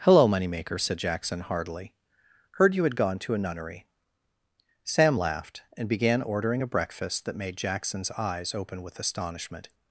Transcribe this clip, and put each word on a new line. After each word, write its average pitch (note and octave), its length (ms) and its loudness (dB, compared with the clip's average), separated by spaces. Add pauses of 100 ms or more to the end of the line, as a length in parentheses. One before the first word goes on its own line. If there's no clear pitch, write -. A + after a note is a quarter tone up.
"Hello, E3+ 220 10
Moneymaker," F2+ 540 0
said - 160 -2
Jackson, F2 440 -4
heartily. F2 520 -6 (600)
"Heard F#3+ 200 4
you F#3+ 120 0
had B2+ 100 2
gone F#2+ 240 0
to - 160 -2
a - 20 0
nunnery." F2 480 -6 (960)
Sam D#3 320 4
laughed D#2+ 500 -4 (120)
and A2+ 140 -6
began A#2 320 2
ordering A2+ 420 -2
a C3 60 -4
breakfast - 580 -4
that - 100 -6
made F#2+ 220 -6
Jackson's F#2+ 540 -4
eyes F2+ 420 -6
open F#2+ 300 -8
with F2 160 -12
astonishment. F2 680 -8 (220)